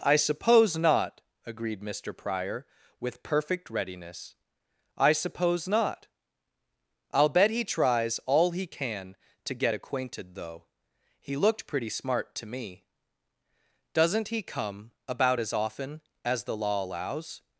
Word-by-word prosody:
"I 145 Hz, -, +7 dB
suppose 165 Hz, +7 st, +6 dB
not," 160 Hz, -2 st, +3 dB, 0.2 s
agreed 110 Hz, -3 st, -6 dB
Mister 105 Hz, -1 st, -6 dB
Pryor, -, -, -4 dB, 0.3 s
with 125 Hz, 0 st, -6 dB
perfect 155 Hz, +6 st, -1 dB
readiness. 90 Hz, -2 st, -6 dB, 0.6 s
"I 150 Hz, -, +7 dB
suppose 175 Hz, +1 st, 0 dB
not. 215 Hz, +2 st, 0 dB, 1.0 s
I'll 145 Hz, +2 st, +6 dB
bet 190 Hz, +8 st, +6 dB
he 235 Hz, +1 st, 0 dB
tries 120 Hz, -, +2 dB
all 155 Hz, +7 st, +5 dB
he 180 Hz, +2 st, -3 dB
can 105 Hz, -, -6 dB, 0.3 s
to -, -, -2 dB
get -, -, +1 dB
acquainted 125 Hz, -9 st, -6 dB
though; 85 Hz, -2 st, -10 dB, 0.5 s
he 140 Hz, -, -6 dB
looked 215 Hz, +9 st, +2 dB
pretty 130 Hz, -7 st, -2 dB
smart 130 Hz, +2 st, -2 dB
to 115 Hz, -, -6 dB
me. 105 Hz, -6 st, -9 dB, 1.1 s
Doesn't 190 Hz, +7 st, +3 dB
he 225 Hz, -1 st, -1 dB
come 105 Hz, -, -7 dB, 0.2 s
about 125 Hz, -1 st, +3 dB
as 115 Hz, -, -2 dB
often 135 Hz, +8 st, -3 dB, 0.2 s
as 120 Hz, -2 st, 0 dB
the 110 Hz, -, -5 dB
law 105 Hz, -2 st, 0 dB
allows?" 95 Hz, -, -6 dB
130 Hz, 135 wpm, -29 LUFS, 110-165 Hz, 1.1 s, I